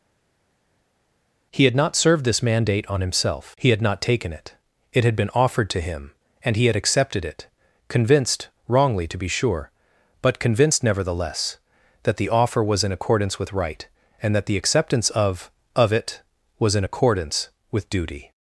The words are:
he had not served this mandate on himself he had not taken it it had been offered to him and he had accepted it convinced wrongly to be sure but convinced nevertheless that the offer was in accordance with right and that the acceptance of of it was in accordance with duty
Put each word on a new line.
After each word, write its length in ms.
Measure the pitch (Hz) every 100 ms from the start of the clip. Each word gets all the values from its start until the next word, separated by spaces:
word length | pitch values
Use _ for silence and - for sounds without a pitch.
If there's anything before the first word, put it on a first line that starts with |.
| _ _ _ _ _ _ _ _ _ _ _ _ _ _ _
he 120 | -
had 120 | 135 123
not 200 | 160 -
served 280 | 160 165
this 180 | 123 104
mandate 440 | 117 113 107 101 -
on 140 | 98
himself 560 | 92 - 107 69 - -
he 120 | 127
had 120 | 107
not 180 | 107 101
taken 320 | - 120 92
it 220 | 76 - _ _ _ _
it 120 | 131
had 120 | 117 107
been 140 | 101
offered 340 | 120 127 - 104
to 100 | 95
him 320 | 82 78 69 _ _ _
and 120 | 131 107
he 100 | 120
had 100 | 104
accepted 480 | - 143 135 98
it 240 | 78 - - _ _ _ _
convinced 640 | 127 113 147 120 - - _ -
wrongly 400 | 123 139 101 82
to 100 | 90
be 80 | 90
sure 460 | - 127 82 69 _ _ _ _ _
but 160 | 131 -
convinced 460 | 127 110 156 -
nevertheless 760 | 117 98 92 87 80 - - - _ _ _ _
that 140 | - -
the 120 | 98
offer 320 | 117 120 123
was 220 | 107 101
in 80 | 107
accordance 480 | 92 - 110 98 -
with 120 | 95
right 360 | 95 82 80 - _ _ _
and 140 | 107 104
that 100 | -
the 100 | 98
acceptance 540 | - 151 - 131 -
of 400 | 110 101 92 - _ _
of 180 | - 113
it 300 | 110 - - _ _ _ _
was 160 | 110 101
in 80 |
accordance 680 | 95 - 131 95 76 - - _ _
with 180 | 113 -
duty 440 | 98 80 71 - _